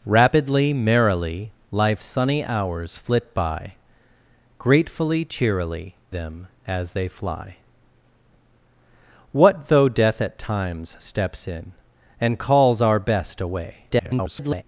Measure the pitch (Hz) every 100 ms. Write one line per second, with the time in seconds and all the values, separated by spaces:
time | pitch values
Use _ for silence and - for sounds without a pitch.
0 | 104 110 123 156 135 139 143 139 110 120
1 | 110 90 82 85 107 _ _ 101 107 104
2 | - - 127 147 - 113 95 85 85 -
3 | - 120 - - 82 78 92 - _ _
4 | _ _ _ _ _ _ 120 143 165 -
5 | 160 160 160 - 120 95 85 82 90 _
6 | _ 90 80 80 92 _ - 92 87 98
7 | 92 - 95 85 95 - _ _ _ _
8 | _ _ _ _ _ _ _ _ _ _
9 | _ - _ 139 190 180 - 147 139 117
10 | 110 - 110 - - 104 92 82 82 -
11 | - - 92 - - 82 95 - _ _
12 | _ _ 117 117 - 143 131 113 113 107
13 | 98 104 82 - 90 90 82 - _ 123
14 | - 127 92 - 143 139